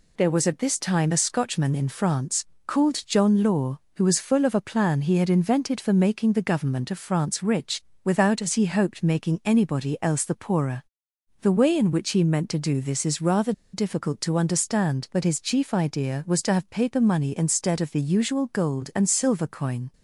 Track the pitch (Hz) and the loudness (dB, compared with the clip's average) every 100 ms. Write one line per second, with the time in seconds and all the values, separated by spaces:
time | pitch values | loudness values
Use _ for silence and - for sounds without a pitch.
0 | _ - 175 165 175 156 269 - - 180 | _ 0 2 2 0 0 -4 -2 0 0
1 | 160 165 - - 170 - 143 143 139 - | 2 0 -2 -2 -2 0 0 0 -2 -2
2 | 190 139 135 - - - - 285 302 - | 0 0 -2 -6 -8 -16 -4 0 0 0
3 | - 208 202 208 214 170 131 139 _ - | 0 2 4 4 2 0 -2 -6 _ 0
4 | 190 175 - 269 277 214 - 226 196 143 | 0 0 0 2 2 0 -2 0 2 2
5 | 147 180 180 180 175 269 277 254 - 190 | 2 2 4 2 2 0 0 -4 2 4
6 | 185 214 220 214 190 165 139 131 123 185 | 2 2 0 0 0 0 0 -2 -4 -8
7 | - 180 147 - 190 208 - - - - | -2 -2 0 -2 -2 -2 -4 -10 -12 -6
8 | 185 185 196 220 196 - 196 185 190 - | -2 2 2 2 -2 0 2 2 0 0
9 | 165 160 - 165 - 226 196 143 135 147 | 0 0 -2 -2 2 2 2 -2 -2 -2
10 | 165 151 - 170 - 175 139 127 _ _ | -2 -2 -2 -6 -2 0 0 -4 _ _
11 | _ _ _ _ 202 190 277 339 202 160 | _ _ _ _ 0 4 2 4 2 0
12 | - 196 165 156 170 156 151 139 135 139 | 0 2 2 2 -2 -4 -2 -2 -2 -4
13 | 160 147 165 190 220 214 _ - 208 180 | -4 -2 0 2 0 -4 _ -6 -4 -2
14 | - 147 - 165 170 175 - 214 180 135 | -4 -4 -2 0 0 -2 -2 0 0 -2
15 | - 185 175 156 - 262 277 196 160 151 | -2 -2 0 -2 -2 -2 0 0 0 -2
16 | 135 135 175 175 - 185 - 202 240 262 | -4 -4 -2 -2 0 -2 -2 -4 -2 2
17 | 226 170 139 139 160 - 185 170 160 151 | 2 2 0 -2 -2 0 -2 -2 -2 -2
18 | 143 190 226 269 269 - 160 135 131 196 | 0 0 0 -2 -2 -2 -2 -2 -4 -2
19 | 196 - 262 190 160 - 135 123 127 _ | 0 2 0 0 -4 -4 -6 -4 -8 _